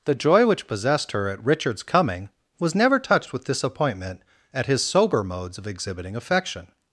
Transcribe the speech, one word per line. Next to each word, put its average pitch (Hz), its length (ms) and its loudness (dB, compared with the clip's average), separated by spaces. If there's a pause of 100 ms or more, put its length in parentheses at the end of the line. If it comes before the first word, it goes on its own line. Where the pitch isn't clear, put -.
The 147 100 2
joy 170 300 6
which 214 220 0
possessed 123 440 -2
her 101 180 -2
at 98 140 -8
Richard's 131 400 0
coming 101 460 0 (300)
was 170 160 -2
never 254 240 4
touched 202 320 0
with 131 120 -6
disappointment 113 760 -4 (320)
at 127 140 -4
his 135 160 2
sober 175 420 2
modes 90 340 -8
of 95 80 -12
exhibiting 92 480 -8
affection. 180 540 -2 (240)